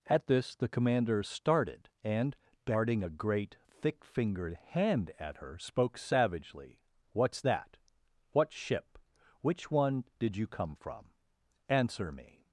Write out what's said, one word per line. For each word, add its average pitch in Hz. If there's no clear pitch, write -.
At 156
this 127
the 127
commander 120
started, 139
and, 113
darting 113
a 90
great, 104
thick -
fingered 92
hand 170
at 76
her, 71
spoke -
savagely: 85
"What's 123
that? -
What 151
ship? -
Which -
one 139
did 107
you 107
come 80
from? -
Answer 117
me." 65